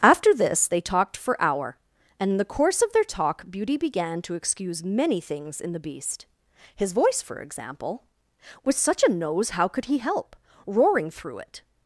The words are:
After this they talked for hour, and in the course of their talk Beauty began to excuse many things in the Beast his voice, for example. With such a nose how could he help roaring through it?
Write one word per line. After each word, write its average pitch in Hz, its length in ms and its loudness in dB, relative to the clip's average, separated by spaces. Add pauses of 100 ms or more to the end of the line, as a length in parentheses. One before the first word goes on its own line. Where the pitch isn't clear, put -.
After 349 300 8
this 214 340 2
they 175 160 0
talked 180 360 -2
for - 260 -4
hour, 139 340 0 (420)
and 190 140 0
in 196 40 2
the 202 80 0
course 339 380 2
of 427 100 0
their 440 100 4
talk 156 460 -4
Beauty 202 280 -4
began 175 460 -2
to 175 120 -8
excuse 170 480 -6
many 208 380 0
things 147 380 -10
in - 140 -8
the 170 60 -8
Beast 147 480 -12 (480)
his 196 180 -4
voice, 370 300 2
for - 180 -12
example. 143 640 -10 (600)
With 269 140 0
such - 260 0
a 311 100 4
nose 170 380 -2
how 180 160 0
could - 200 -6
he 285 100 0
help 285 400 -4 (300)
roaring 220 420 2
through 123 300 -12
it? - 240 -18 (240)